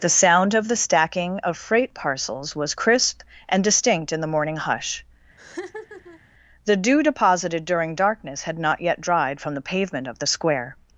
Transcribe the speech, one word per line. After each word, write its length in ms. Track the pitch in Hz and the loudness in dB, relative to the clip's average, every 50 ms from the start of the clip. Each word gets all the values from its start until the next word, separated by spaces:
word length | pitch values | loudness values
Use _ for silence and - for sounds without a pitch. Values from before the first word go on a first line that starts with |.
The 80 | - 170 | 2 2
sound 460 | - - - 180 170 180 190 202 214 | 4 6 6 6 6 6 6 4 2
of 120 | 220 214 | 0 2
the 80 | 220 240 | 0 -2
stacking 640 | 220 - - 185 160 160 160 - 180 175 175 185 196 | -2 0 2 4 2 2 2 0 -4 -4 -4 -6 -4
of 180 | - 175 165 - | -4 -6 -6 -6
freight 340 | - - 220 233 262 - _ | -4 0 2 2 2 0 _
parcels 600 | - - 151 135 135 - - 107 131 143 156 - | -6 -4 -4 -2 -2 -4 -6 -6 -8 -10 -8 -6
was 180 | 151 147 151 | -4 -4 -4
crisp 500 | - - - 226 233 254 - - - - - _ - - - - | -4 0 2 4 4 4 2 0 -2 -6 -20 _ -20 -20 -4 0
and 120 | - 196 | 0 2
distinct 520 | 185 214 208 - - 247 208 160 160 - 165 | 4 4 2 2 2 2 2 2 0 -4 -4
in 80 | 160 | -4
the 120 | 160 156 156 | -2 0 0
morning 220 | 151 151 156 156 | 0 0 0 -4
hush. 480 | 151 139 147 120 117 - - - - - - - _ _ _ _ - - - - 330 392 370 - 427 - _ 427 370 _ 349 339 - _ _ _ _ _ _ - _ _ | -4 -2 -2 -2 -2 -4 -8 -10 -10 -12 -20 -20 _ _ _ _ -20 -20 -14 -12 -12 -12 -10 -12 -16 -16 _ -20 -20 _ -20 -20 -20 _ _ _ _ _ _ -20 _ _
The 140 | 208 208 | 0 0
dew 240 | 190 180 240 277 302 | 2 4 2 2 4
deposited 640 | 294 302 - - 220 190 185 175 185 175 165 165 160 | 2 0 0 4 4 4 4 4 0 -4 -4 -4 -2
during 280 | 165 180 170 165 160 160 | -2 -2 0 0 -2 0
darkness 500 | 165 190 202 220 - - 139 139 135 - | 0 0 0 0 -2 -10 -12 -12 -10 -8
had 140 | - 160 | -8 -6
not 220 | 160 165 151 147 - | -2 0 0 0 0
yet 220 | 165 170 151 - | 0 -2 -2 -2
dried 400 | 156 175 175 165 143 131 143 - | 0 0 0 2 2 0 -4 -6
from 120 | - 151 147 | -6 -6 -6
the 140 | 139 - | -6 -6
pavement 400 | - 185 190 196 190 - 131 131 | -4 -2 -2 -2 -2 -4 -8 -8
of 120 | 131 113 _ | -8 -8 _
the 120 | 147 - | -4 -4
square. 460 | - - - 165 147 131 120 123 - _ _ _ _ | -4 0 0 0 0 0 -2 -8 -14 _ _ _ _